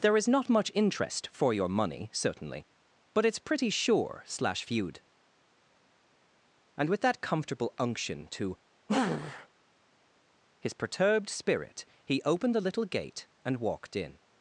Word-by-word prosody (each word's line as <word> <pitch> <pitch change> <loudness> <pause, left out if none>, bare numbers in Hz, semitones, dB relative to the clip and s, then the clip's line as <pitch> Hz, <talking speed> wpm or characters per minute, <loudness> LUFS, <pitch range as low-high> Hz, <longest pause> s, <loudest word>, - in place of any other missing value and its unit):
There 210 +1 +7
is 215 - +2
not 260 0 +4
much 215 -4 +5
interest 205 -2 +1
for - - +2
your 95 -4 +1
money, 95 -7 -1
certainly, - - -3 0.5
but 215 - +4
it's 225 -2 +4
pretty 280 -7 0
sure 190 - +2
slash - - -1
feud 105 -9 -3 1.8
And 145 +1 +2
with 205 +3 +1
that 250 -2 +4
comfortable 145 -8 -2
unction 115 - -3
to" 95 +2 -5 2.0
his - - -3
perturbed 205 +2 +2
spirit, - - -2 0.2
he 135 -3 +1
opened 180 - +2
the 220 - +3
little 195 +5 -1
gate - - -5 0.2
and 130 +1 -1
walked 110 -4 -4
in. - - -6
185 Hz, 135 wpm, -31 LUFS, -, 2.0 s, There